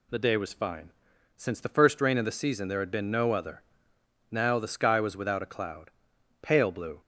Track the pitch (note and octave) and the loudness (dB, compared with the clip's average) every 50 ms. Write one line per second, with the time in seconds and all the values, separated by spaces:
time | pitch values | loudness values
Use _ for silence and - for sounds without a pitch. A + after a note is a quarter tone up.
0 | _ _ B2 A2+ A2+ A#2+ A2 G#2+ G2 - - _ G#2+ F#2 E2+ D#2+ D#2 E2+ _ _ | _ _ -4 0 2 2 2 2 0 -4 -4 _ -4 -4 -4 -8 -12 -18 _ _
1 | _ _ _ _ _ _ _ _ - C3 A2 - - - _ - D3+ C#3+ - - | _ _ _ _ _ _ _ _ -6 -6 -6 -4 -8 -2 _ 6 6 6 6 4
2 | C#3 C3 C3 B2 A2 A2 - - - D3 B2+ G2+ G2 F#2 G2 G2 G2 F2+ G2 G#2+ | 0 2 2 2 0 -2 -4 -2 -4 -4 -4 -4 -4 -4 -2 -2 -2 -2 -4 -4
3 | G2+ G2+ A2 A#2 A#2 A#2 A2 F#2+ D#2+ D#2+ E2 - _ _ _ _ _ _ _ _ | -2 -2 0 0 2 2 0 0 -4 -6 -14 -14 _ _ _ _ _ _ _ _
4 | _ _ _ _ _ _ A2 A2+ A#2 A#2+ A#2+ A#2 G#2+ A2 - - - A#2 A2+ A2 | _ _ _ _ _ _ -4 -2 0 2 0 0 -2 -6 -4 0 2 4 4 4
5 | G#2+ G#2 F#2+ F#2+ G2 G2+ G2+ F#2+ F#2 - - - F#2+ E2+ D#2+ D#2+ D#2+ - _ _ | 0 -2 -4 -4 -4 -2 -2 -2 -4 -8 -8 -10 -8 -8 -10 -14 -18 -20 _ _
6 | _ _ _ _ _ _ _ _ - - D3+ D3+ A#2+ F#2+ F2 F2+ E2+ D#2+ D2 C#2+ | _ _ _ _ _ _ _ _ -2 2 2 4 4 2 -2 -6 -10 -10 -12 -14
7 | _ | _